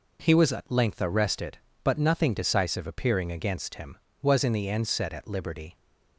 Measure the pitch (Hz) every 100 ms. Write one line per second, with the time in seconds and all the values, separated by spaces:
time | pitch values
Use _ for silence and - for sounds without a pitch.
0 | _ - - 160 160 113 - 123 117 -
1 | 90 104 107 - 82 - _ _ - 139
2 | 151 165 143 104 - 107 92 - 80 -
3 | 127 101 85 85 101 90 - - 82 -
4 | _ _ 139 135 127 110 98 107 113 -
5 | 87 76 - 101 85 78 78 _ _ _
6 | _